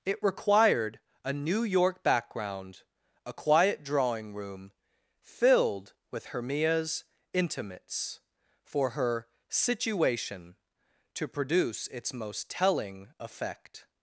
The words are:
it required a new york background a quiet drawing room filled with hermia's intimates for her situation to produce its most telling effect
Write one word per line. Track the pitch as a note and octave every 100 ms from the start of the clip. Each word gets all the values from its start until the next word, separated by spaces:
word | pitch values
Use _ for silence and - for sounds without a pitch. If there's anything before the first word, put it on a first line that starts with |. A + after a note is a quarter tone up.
it | - G3
required | G3+ G3 - G3+ A3 C3 A2 A2+ _ _
a | C3+
new | C#3+ D3 G#3
york | A#3 F3+ F3+ F3+
background | D#3 B2 - A#2 G#2 G2 F#2+ F#2 _ _ _ _
a | B2
quiet | - D3+ D#3 G3 -
drawing | C#3+ C#3+ B2+ A2+ G#2+
room | G#2 G2+ F#2+ G2 _ _ _ _ _
filled | - - B3 B3 B2 G2+ G2 _ _
with | A#2 -
hermia's | C3 B2 D3 D#3 E3 D#3+ - _ _ _
intimates | F#3 F3+ - G#2 F2+ _ - - - _ _ _ _
for | _ D3 C3
her | B2+ B2 A#2 - _ _
situation | - - B3 A#3 G3+ D3 A#2+ - F#2+ E2+ F#2 _ _ _ _ _
to | - D3
produce | D3 C3+ F3 C#3 G#2+ -
its | B2+ -
most | B2 G#2+ G#2 -
telling | - F#3+ D#3 G#2 F#2+ G2+ _
effect | A#2 - G#2+ F2+ - - _ _